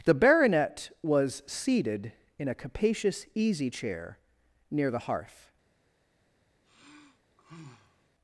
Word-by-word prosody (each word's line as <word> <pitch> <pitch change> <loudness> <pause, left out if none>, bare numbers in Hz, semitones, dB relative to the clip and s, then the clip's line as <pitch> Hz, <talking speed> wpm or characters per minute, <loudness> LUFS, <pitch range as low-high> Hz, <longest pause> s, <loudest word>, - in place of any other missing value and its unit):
The 165 - +8
baronet 245 - +5
was 140 -3 +1
seated 115 - -2 0.3
in 145 - -4
a 120 - -3
capacious 210 - -2
easy 210 - 0
chair 120 - -8 0.5
near 145 -2 0
the 120 - -3
hearth. 120 - -7
155 Hz, 85 wpm, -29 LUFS, 135-220 Hz, 0.5 s, The